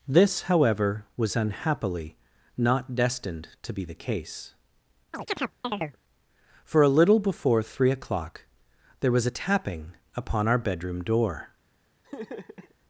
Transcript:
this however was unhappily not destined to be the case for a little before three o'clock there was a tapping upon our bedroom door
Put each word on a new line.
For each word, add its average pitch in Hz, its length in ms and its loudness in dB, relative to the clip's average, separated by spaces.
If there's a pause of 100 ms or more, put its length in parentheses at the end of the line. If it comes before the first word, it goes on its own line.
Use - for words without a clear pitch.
this 175 360 4
however 107 640 2 (100)
was 113 200 -2
unhappily 104 800 -4 (400)
not 123 380 0
destined 101 540 -2 (140)
to 113 100 -8
be 98 120 -4
the 82 100 -12
case - 580 -8 (2000)
for 151 180 4
a 143 60 6
little 175 300 6
before 139 440 0
three 127 280 2
o'clock 95 540 -6 (560)
there 131 100 2
was 120 160 2
a 123 40 0
tapping 92 680 -4 (200)
upon 110 300 -2
our 120 120 2
bedroom 90 440 -4
door 104 480 -2 (1400)